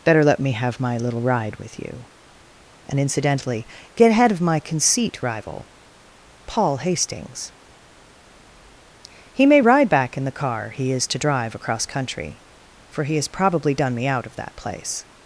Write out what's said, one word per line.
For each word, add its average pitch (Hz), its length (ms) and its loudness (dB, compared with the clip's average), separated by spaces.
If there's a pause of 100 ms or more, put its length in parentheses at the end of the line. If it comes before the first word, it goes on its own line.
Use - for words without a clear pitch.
Better 160 200 6
let 147 160 4
me 135 140 -2
have 120 260 -4
my 123 180 -2
little 117 240 -4
ride 117 360 -2
with - 200 -16
you, - 280 -12 (840)
and 139 120 -2
incidentally 139 680 -2 (280)
get 233 140 8
ahead 226 220 6
of 175 100 -2
my 165 180 2
conceit - 600 -2
rival, 107 460 -6 (800)
Paul 160 300 0
Hastings. - 720 -6 (1800)
He 262 120 4
may 294 160 8
ride 254 300 6
back 131 280 2
in 135 80 -4
the 135 60 -2
car 110 380 -4
he 131 220 -2
is 127 160 -2
to - 120 -6
drive 127 360 -2
across - 320 -4
country, 82 540 -8 (480)
for 156 160 -4
he 156 100 -2
has 147 120 -2
probably 170 460 0
done 131 220 0
me 120 120 -4
out 131 200 -2
of - 80 -18
that - 200 -12
place. - 520 -10 (180)